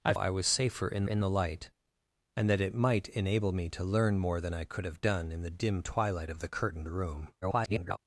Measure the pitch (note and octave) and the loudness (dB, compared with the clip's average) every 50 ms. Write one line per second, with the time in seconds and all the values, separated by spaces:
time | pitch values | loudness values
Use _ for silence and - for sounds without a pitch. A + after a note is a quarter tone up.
0 | _ G#2+ G#2 G2+ G2 F#2+ F#2 F#2+ F2+ - - - C3 B2 - - F#2+ - - G2+ | _ 2 2 2 0 0 0 0 2 2 2 2 2 0 0 -2 -4 -2 0 0
1 | G2 - G#2+ G#2 G2+ F#2+ F#2+ G2 F2+ E2 E2 - - - _ _ _ _ _ _ | 0 2 2 2 2 2 2 2 2 0 -2 -8 -12 -18 _ _ _ _ _ _
2 | _ _ _ _ _ _ _ - G#2+ G#2+ G2+ F#2+ G2 F#2 - A#2 A#2 B2+ A#2+ G#2 | _ _ _ _ _ _ _ 2 4 4 4 4 4 0 2 2 2 4 4 2
3 | - - - A2+ G2 F#2+ G#2 A2 G2+ G2 F2+ F#2 E2+ E2 - - F#2 F#2 G2+ A2 | 0 -2 -2 0 0 2 2 2 2 2 0 0 -2 -4 -4 -4 -2 0 2 4
4 | A2+ G#2+ G2+ F#2+ F2+ F2+ E2+ E2+ E2+ F2 E2+ E2 E2 - - - F#2 F2+ D#2+ - | 4 4 4 2 2 0 0 0 -2 -4 -4 -4 -6 -6 -6 -6 -6 -6 -6 0
5 | - G#2+ G2+ F2+ E2 D#2+ E2 E2+ E2+ E2+ E2+ F2 A#2 A2 G2+ F2+ - - - A#2 | 0 0 2 0 -2 -4 -6 -6 -6 -6 -4 -2 0 0 0 0 -2 -2 0 0
6 | G#2+ G#2 F#2+ E2+ D#2+ D#2 D#2+ D#2+ E2+ D#2+ - - A#2+ G2+ E2 D#2+ D#2+ D#2 E2 F#2 | 0 0 0 -2 -4 -6 -6 -8 -8 -6 -4 -2 -2 -2 -2 -4 -8 -4 -2 -2
7 | F#2 E2 D2+ D2+ D2+ - _ _ F#2 F#2 G2 A#2 A2+ G#2+ G#2 G#2+ F2+ E2+ - - | -2 -2 -4 -8 -8 -12 _ _ -4 0 0 0 0 0 -2 -4 -2 -4 -6 -6
8 | _ | _